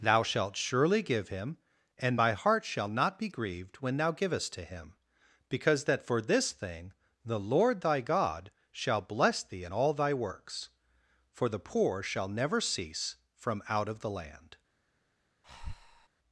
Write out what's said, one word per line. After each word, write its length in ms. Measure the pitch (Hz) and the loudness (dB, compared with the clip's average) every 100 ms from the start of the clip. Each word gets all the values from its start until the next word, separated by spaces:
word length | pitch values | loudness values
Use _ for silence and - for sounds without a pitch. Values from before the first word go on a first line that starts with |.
Thou 220 | 107 113 | 8 6
shalt 340 | 110 117 101 - | 6 0 0 -4
surely 440 | - 127 156 214 | 0 2 4 4
give 280 | 180 117 95 | 2 -2 -2
him; 280 | 95 113 160 _ _ _ - | -6 -6 -8 _ _ _ -2
and 200 | 127 | 0
my 160 | 120 117 | 4 4
heart 320 | 104 208 220 | 4 2 2
shall 240 | - - 104 | 0 -4 -2
not 320 | 110 165 185 | 0 0 0
be 80 | 220 | -8
grieved 500 | 143 107 87 92 - | -4 -4 -4 -10 -6
when 200 | 127 135 | -4 0
thou 140 | 160 | 0
givest 420 | 160 196 135 - | 0 -2 -2 -4
to 100 | - | -8
him, 320 | 85 90 78 - _ _ _ _ _ | -10 -12 -14 -20 _ _ _ _ _
because 340 | 127 - 147 | 0 4 4
that 180 | 147 135 | 2 0
for 200 | - 117 | 2 0
this 320 | 110 233 - | 2 0 0
thing 400 | - 95 85 90 _ _ _ | -4 -8 -8 -12 _ _ _
the 140 | 113 113 | -4 -4
Lord 420 | 98 143 240 214 | 2 4 4 2
thy 200 | 175 147 | 0 0
God 480 | - 175 131 78 92 _ _ | 0 0 0 -2 -12 _ _
shall 300 | - - 110 | -6 0 0
bless 420 | 92 107 196 226 | -2 2 2 2
thee 220 | - 95 | -8 -10
in 80 | 87 | -6
all 220 | 101 143 | 0 2
thy 200 | 151 143 | 2 0
works; 560 | 139 104 92 - - - _ _ _ _ _ _ | 0 -2 -6 -12 -12 -12 _ _ _ _ _ _
for 180 | - 123 | -2 0
the 100 | 104 | 0
poor 440 | - 233 170 95 | -4 0 2 0
shall 240 | - 117 95 | -4 -2 -2
never 340 | 107 143 226 | -2 0 0
cease 560 | - - 80 80 - - _ | -2 -4 -6 -6 -8 -8 _
from 280 | _ - 101 - | _ -2 -2 0
out 220 | 107 104 | 0 0
of 120 | 110 | -4
the 80 | 113 | -6
land." 480 | 98 78 - - - _ _ _ _ _ _ _ _ - - - - - - _ _ _ | -6 -10 -16 -20 -20 _ _ _ _ _ _ _ _ -20 -12 -10 -10 -14 -20 _ _ _